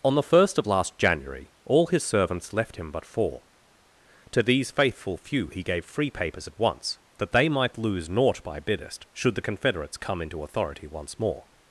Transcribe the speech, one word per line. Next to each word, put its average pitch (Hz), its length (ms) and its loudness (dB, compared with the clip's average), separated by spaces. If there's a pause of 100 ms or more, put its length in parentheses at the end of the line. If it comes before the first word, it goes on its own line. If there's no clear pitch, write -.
On 135 120 4
the 143 80 2
first 190 340 6
of 131 80 0
last 95 320 0
January 69 560 0 (100)
all 156 240 4
his 170 160 0
servants 90 500 0
left 107 240 -4
him 80 140 -10
but 78 140 -8
four. 80 380 -2 (880)
To 123 100 2
these 123 300 2
faithful 113 440 0
few 117 340 -4
he 90 120 -8
gave 87 240 -2
free 151 240 -4
papers 80 380 -6
at - 100 -16
once, - 400 -2 (220)
that 101 140 -4
they 135 160 4
might 131 280 0
lose 95 320 -2
naught 110 320 2
by 76 180 -8
biddest - 540 -4
should 120 220 0
the - 120 -4
Confederates 95 500 -4
come 95 220 -4
into 78 240 -6
authority 76 440 -6
once 76 320 -12
more. 104 260 -2 (240)